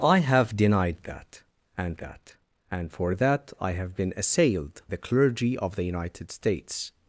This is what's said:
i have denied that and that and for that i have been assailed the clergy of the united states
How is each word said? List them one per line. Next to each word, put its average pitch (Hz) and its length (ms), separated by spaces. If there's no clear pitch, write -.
i 170 140
have 131 400
denied 98 460
that - 400
and 87 200
that - 400
and 87 180
for 90 280
that 135 440
i 92 120
have 90 240
been 92 200
assailed 98 680
the 92 100
clergy 123 640
of 98 180
the 92 80
united 87 480
states - 640